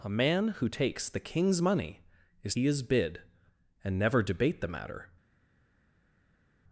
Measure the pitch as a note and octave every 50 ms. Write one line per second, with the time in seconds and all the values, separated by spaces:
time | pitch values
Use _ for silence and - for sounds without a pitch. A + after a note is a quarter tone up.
0 | - G2+ G2+ A2 B2+ D3 E3+ F#3+ G#3+ A3+ G3 - B2+ A2+ - - C#3+ A2+ - -
1 | - - - - - - - D#3 F3+ G3 F#3+ E3+ E3+ F3+ G3+ - F2 D2+ - -
2 | - - _ _ _ _ _ _ - G2+ - A#2+ B2+ C#3+ D3 C#3+ B2+ - C3+ A#2+
3 | F2 D#2 E2+ - - - _ _ _ _ _ _ _ _ _ _ - G2 F#2+ F#2
4 | G#2 A2 B2 B2 G2+ G2+ F#2+ F2 A#2 D3+ F3+ - G3 F2 - B1 G#1 - - -
5 | - - - _ _ _ _ _ _ _ _ _ _ _ _ _ _ _ _ _
6 | _ _ _ _ _ _ _ _ _ _ _ _ _ -